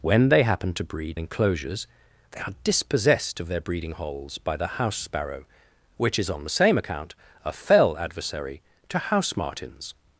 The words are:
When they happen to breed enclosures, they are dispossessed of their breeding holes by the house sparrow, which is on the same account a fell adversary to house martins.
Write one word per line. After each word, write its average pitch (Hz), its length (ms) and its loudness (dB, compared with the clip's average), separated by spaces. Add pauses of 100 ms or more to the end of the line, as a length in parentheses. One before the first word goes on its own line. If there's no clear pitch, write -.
When 117 280 6
they 151 120 8
happen 95 320 2
to - 100 -4
breed 80 360 -6
enclosures, 87 640 0 (460)
they - 100 -14
are - 220 -8
dispossessed - 760 2
of 82 80 -6
their 85 140 -2
breeding 82 320 -4
holes 71 460 -10
by 78 180 -2
the 87 240 -4
house 107 160 0
sparrow, 71 460 -8 (540)
which 117 200 0
is 90 120 0
on 76 140 -6
the 78 60 -8
same 185 280 4
account 80 360 -6 (320)
a 78 60 -2
fell 120 460 4
adversary 78 640 -8 (280)
to 170 80 -4
house - 400 -2
martins. 71 560 -8 (260)